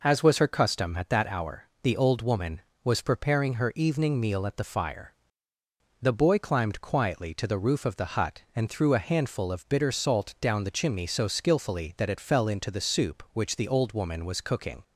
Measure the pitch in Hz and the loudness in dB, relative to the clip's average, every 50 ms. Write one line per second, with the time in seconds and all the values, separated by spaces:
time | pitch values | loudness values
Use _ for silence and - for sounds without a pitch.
0 | - 143 147 - - 160 139 - 151 143 - - 127 107 - - 95 85 85 87 | 4 2 2 6 6 6 6 6 2 2 4 2 2 2 2 -2 -2 -2 -2 -4
1 | 92 _ 127 110 107 101 98 90 82 78 - - - _ _ _ - 127 117 - | -2 _ 2 2 2 0 -2 -4 -6 -6 -8 -14 -18 _ _ _ 0 0 2 4
2 | 131 131 131 113 113 120 120 101 90 82 80 - _ _ _ _ _ 123 117 - | 4 4 4 2 0 -2 0 0 -2 -6 -6 -8 _ _ _ _ _ 0 0 0
3 | - - 123 - - 147 147 143 143 135 120 113 127 117 - - 160 160 143 147 | 2 -2 -2 0 2 0 2 2 2 0 -2 0 -2 -2 0 0 0 0 2 2
4 | 160 151 147 123 113 107 101 98 95 101 - - 104 - - 104 87 78 - - | 0 2 2 0 0 0 0 0 -2 -4 -4 -6 -8 -4 -2 -4 -4 -4 -6 -10
5 | - - _ _ _ _ _ _ _ _ _ _ _ _ _ _ _ _ _ _ | -16 -20 _ _ _ _ _ _ _ _ _ _ _ _ _ _ _ _ _ _
6 | 120 127 120 110 147 170 196 208 - - 151 127 113 107 98 - - - - 143 | 0 0 2 4 4 4 4 2 2 0 0 2 2 0 -2 -6 -6 -2 0 0
7 | 120 95 85 - 90 82 80 - - 98 107 95 92 123 147 139 - 123 95 - | 0 0 -2 -4 -8 -8 -6 -4 -2 -2 -2 0 2 0 0 0 -2 -4 -4 -4
8 | 95 - - 120 90 73 - - _ _ _ 117 113 107 - - 156 147 135 110 | -6 -2 0 0 0 0 -2 -12 _ _ _ -4 -4 -4 0 0 2 4 4 2
9 | - - 165 165 143 - - - 98 90 92 90 - _ 143 139 147 135 - - | 2 0 0 0 0 -2 -4 -4 -4 -4 -4 -6 -2 _ 0 0 0 0 -2 -2
10 | - 147 123 104 98 - - _ - 123 107 104 101 95 - - - 156 110 92 | 0 2 2 2 0 -4 -8 _ -2 0 0 0 -2 -2 -4 -2 0 0 0 -2
11 | 87 85 - - 113 98 - - - 170 165 139 - - 95 87 82 76 - - | -4 -4 -2 -2 -2 -2 -2 -2 2 2 2 2 0 -4 -4 -4 -6 -8 -4 -4
12 | 110 98 98 - - - 156 131 110 110 104 98 - - 92 101 - - - - | -2 -2 -2 -6 0 2 2 2 2 2 -2 -2 -4 -6 -4 -4 -4 -2 0 0
13 | 131 82 - - - _ _ 113 107 - - - 113 - 131 131 131 - - 107 | 0 0 -2 -8 -18 _ _ -4 -2 -2 -2 -4 -2 0 2 0 0 0 -2 -4
14 | 95 85 82 82 82 87 95 - - - 131 - - - - - - _ _ | -4 -2 -4 -6 -6 -6 -6 -6 -2 -4 -4 -4 -4 -10 -10 -10 -18 _ _